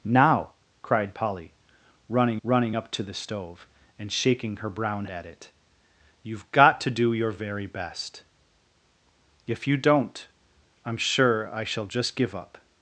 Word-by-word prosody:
Now," 125 +5 +5 0.3
cried 105 -3 0
Polly, 95 -8 -5 0.6
running 120 -2 +2
running 120 -2 +2
up 115 - -5
to - - -3
the 100 - -11
stove, 95 -6 -9 0.3
and 105 -1 -11
shaking 120 -2 0
her 110 +1 -7
brown 105 -1 -4
at 85 -2 -10
it, 85 - -18 0.7
"you've 110 -3 -12
got 140 -1 +8
to 135 - -1
do 120 -1 +2
your 115 -1 -1
very 100 -1 -7
best. - - -9 1.2
If 115 +4 -5
you 140 +1 +3
don't, 145 -1 +2 0.6
I'm 115 -1 -6
sure 115 -5 +3
I 110 -1 -5
shall 110 0 -4
just 120 +4 -2
give 130 -3 -1
up!" - - -13
110 Hz, 150 wpm, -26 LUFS, 105-120 Hz, 1.2 s, got